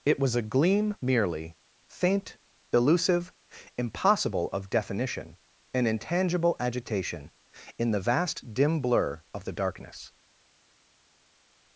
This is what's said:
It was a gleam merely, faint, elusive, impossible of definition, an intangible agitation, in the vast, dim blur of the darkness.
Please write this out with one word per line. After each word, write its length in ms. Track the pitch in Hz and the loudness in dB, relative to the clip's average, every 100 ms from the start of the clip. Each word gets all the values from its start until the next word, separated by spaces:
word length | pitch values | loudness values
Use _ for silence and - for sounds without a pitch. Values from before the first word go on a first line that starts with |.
It 160 | 143 151 | 2 2
was 160 | 135 | 2
a 60 | 120 | 2
gleam 540 | 110 131 170 202 214 202 | 0 2 4 2 0 -2
merely, 600 | 127 127 95 80 80 - _ _ _ | 0 2 2 -2 -8 -14 _ _ _
faint, 520 | - 180 196 - - _ _ _ | -2 0 0 -4 -20 _ _ _
elusive, 580 | 123 123 175 - 175 175 _ _ - - - | 4 4 4 4 0 0 _ _ -20 -12 -6
impossible 720 | 123 - 190 214 - 95 85 | -6 2 2 4 0 0 -2
of 220 | 98 98 | -4 0
definition, 680 | 113 - 101 127 - 82 85 _ _ _ | -2 0 -4 -4 -6 -10 -18 _ _ _
an 100 | 127 | 0
intangible 720 | 120 110 - 175 185 175 170 - | 0 0 -2 0 0 2 0 0
agitation, 720 | 123 120 - 101 92 80 71 _ _ - - - | -2 -4 -4 -4 -2 -8 -12 _ _ -20 -20 -2
in 140 | 117 | 0
the 100 | 104 | 2
vast, 540 | 98 131 175 - 127 | 0 0 -2 -6 -6
dim 260 | 110 143 160 | 0 2 2
blur 440 | 127 120 78 76 _ | 2 2 0 -4 _
of 100 | 101 | -8
the 100 | 98 | -6
darkness. 600 | 87 95 - - - - _ _ _ _ _ _ _ _ _ _ _ _ _ _ _ _ | -4 -4 -4 -16 -16 -18 _ _ _ _ _ _ _ _ _ _ _ _ _ _ _ _